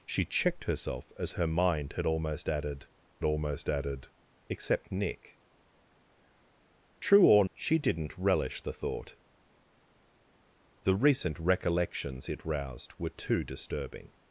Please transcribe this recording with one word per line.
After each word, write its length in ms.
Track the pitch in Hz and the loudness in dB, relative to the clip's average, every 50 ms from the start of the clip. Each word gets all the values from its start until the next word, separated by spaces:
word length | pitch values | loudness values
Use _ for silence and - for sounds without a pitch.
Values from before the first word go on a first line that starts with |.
| _ | _
She 200 | - - - 87 | -4 -2 -2 -2
checked 400 | - - - - 180 - - - | 0 -2 0 0 0 -2 -2 -2
herself 460 | - 78 - - 71 64 64 - - - | -2 -2 -2 -2 -4 -4 -6 -8 -12 -8
as 160 | - 92 82 - | -6 -4 -4 0
her 140 | - 87 | 0 0
mind 460 | 80 80 85 90 90 82 76 73 71 - | 2 2 4 4 4 2 0 -2 -4 -4
had 120 | - 78 | -2 0
almost 440 | 80 80 80 80 78 76 78 - 80 | 0 0 0 0 -2 -4 -2 -2 -2
added 380 | 78 73 73 73 71 69 - _ _ _ _ _ _ _ 80 | -2 -2 -2 -4 -6 -8 -12 _ _ _ _ _ _ _ -2
almost 460 | 78 76 76 76 73 71 69 - 80 | 0 0 0 0 -2 -4 -4 -2 -2
added, 400 | 76 71 69 71 69 65 - - _ _ _ _ _ _ _ _ | -2 -2 -2 -4 -6 -6 -10 -18 _ _ _ _ _ _ _ _
"Except 440 | 92 - - - 113 - - - | -8 -6 -2 -2 -2 -2 -2 -6
Nick." 480 | 95 95 101 - - _ - - - _ _ _ _ _ _ _ _ _ _ _ _ _ _ _ _ _ _ _ _ _ _ _ _ _ _ _ _ _ _ _ _ _ | -4 -2 -2 -2 -4 _ -14 -20 -20 _ _ _ _ _ _ _ _ _ _ _ _ _ _ _ _ _ _ _ _ _ _ _ _ _ _ _ _ _ _ _ _ _
True 260 | - - 196 208 190 | 4 6 8 8 10
or 180 | 135 107 104 98 95 _ | 10 8 8 6 4 _
she 260 | - - - 160 160 | -8 -2 0 0 2
didn't 380 | - 120 87 82 78 76 - | 2 0 0 0 -4 -6 -6
relish 440 | - 92 98 92 80 69 67 - - | -2 2 2 2 2 0 -2 -6 -6
the 120 | - 73 65 | -8 -8 -6
thought; 420 | - - 71 65 60 - - - _ _ _ _ _ _ _ _ _ _ _ _ _ _ _ _ _ _ _ _ _ _ _ _ _ _ _ _ _ _ _ _ _ _ | -4 -4 -4 -2 -4 -6 -10 -18 _ _ _ _ _ _ _ _ _ _ _ _ _ _ _ _ _ _ _ _ _ _ _ _ _ _ _ _ _ _ _ _ _ _
the 100 | 98 95 | 0 2
recent 440 | 98 123 147 139 - - 85 76 - | 4 4 2 2 2 -2 -4 -4 0
recollections 880 | 80 87 92 - - 90 85 87 87 - - - - 71 65 64 - - | 0 0 0 2 2 0 0 0 0 -2 -4 -8 -8 -6 -8 -8 -6 -6
it 160 | 76 69 - | -6 -6 -4
roused 480 | 78 76 71 69 67 62 64 - - - - | -4 -4 -2 -4 -6 -8 -10 -12 -14 -8 -6
were 120 | 85 80 | -6 -6
too 340 | - - - - 120 90 73 | -4 -6 -2 0 0 0 0
disturbing. 720 | 65 67 - - - 78 73 67 65 - 50 50 - _ _ _ _ | -4 -6 -8 -6 -6 -4 -6 -6 -6 -10 -14 -14 -16 _ _ _ _